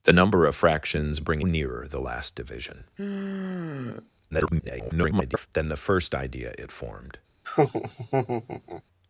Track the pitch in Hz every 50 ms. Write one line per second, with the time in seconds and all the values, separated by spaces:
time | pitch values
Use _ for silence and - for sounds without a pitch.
0 | _ - 85 90 90 101 104 90 82 73 73 - - 82 78 76 - - - 78
1 | 76 73 76 73 69 78 80 76 78 92 82 80 71 64 62 58 - 67 67 65
2 | 65 64 60 60 - - _ - - - - 60 - - - - - _ _ -
3 | 202 202 196 196 196 196 196 196 190 190 185 180 170 160 147 135 127 117 107 -
4 | - _ _ _ _ _ - - - - 85 78 - - - - 53 58 78 82
5 | 87 80 92 98 76 64 - - - _ _ 80 78 78 78 78 - - 98 92
6 | 87 - 71 67 67 65 62 65 60 58 - - - - - - 60 55 52 50
7 | 60 67 - - _ _ _ _ _ - - - 147 - - - - 113 - -
8 | 117 - - 135 120 - 123 113 - - - - _ - 87 - _ _ _ _
9 | _